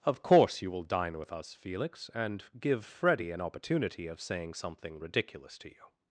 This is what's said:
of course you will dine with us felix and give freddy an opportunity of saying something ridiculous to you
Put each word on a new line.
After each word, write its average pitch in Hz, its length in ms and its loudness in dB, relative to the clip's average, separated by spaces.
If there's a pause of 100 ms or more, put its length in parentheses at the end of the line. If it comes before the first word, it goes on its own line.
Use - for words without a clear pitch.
of - 200 0
course 160 380 8
you 92 100 -4
will 90 120 -4
dine 85 340 -2
with 78 140 -10
us 82 220 -10
felix 95 600 -8
and 107 280 -4 (160)
give 127 240 0
freddy 135 480 0
an 87 100 -6
opportunity 90 680 -4
of 82 120 -10
saying 85 360 -6
something 80 420 -10
ridiculous 80 640 -6
to - 100 -16
you - 220 -20 (180)